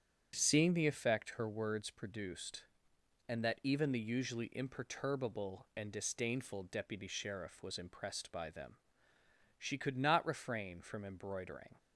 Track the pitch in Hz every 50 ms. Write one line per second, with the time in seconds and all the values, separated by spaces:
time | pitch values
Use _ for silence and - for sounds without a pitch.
0 | _ _ _ _ _ _ - - - - - 151 160 175 180 170 156 151 135 -
1 | - 120 110 107 - - - - 113 110 104 110 110 107 107 107 - - _ -
2 | - 101 90 107 104 92 82 - - - - - - _ _ _ _ _ _ _
3 | _ _ _ _ _ - 120 113 113 117 - - - 135 139 139 156 143 131 120
4 | 107 110 120 127 127 117 120 117 117 - - - 131 135 - - 120 _ - -
5 | - 139 143 135 131 110 95 104 101 95 95 95 - _ _ 110 104 104 101 104
6 | - - - - 120 117 120 135 131 - - 98 92 90 - 107 98 - 117 95
7 | 98 92 - - - 104 101 95 82 - - - - 95 92 87 87 90 - -
8 | - 98 - - - - - 87 82 82 85 82 69 60 - _ _ _ _ _
9 | _ _ _ _ _ _ _ _ _ _ _ _ - - 143 135 - 143 131 127
10 | 135 147 165 170 - 160 147 - - - 120 110 101 92 87 87 - - - 107
11 | 101 98 98 90 - 98 98 92 92 90 76 64 - - - - _ _ _